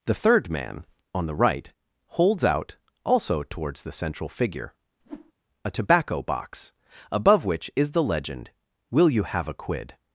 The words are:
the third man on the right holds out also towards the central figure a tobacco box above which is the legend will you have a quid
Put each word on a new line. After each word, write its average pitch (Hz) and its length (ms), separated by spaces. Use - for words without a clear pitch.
the 107 100
third 208 340
man 65 360
on 87 140
the 78 80
right 80 360
holds 185 360
out 80 340
also 82 380
towards 73 400
the - 80
central 78 380
figure 80 440
a 101 60
tobacco 104 520
box - 500
above 151 320
which 87 320
is 147 160
the 165 100
legend 71 480
will 156 200
you 110 140
have 85 240
a 73 60
quid - 420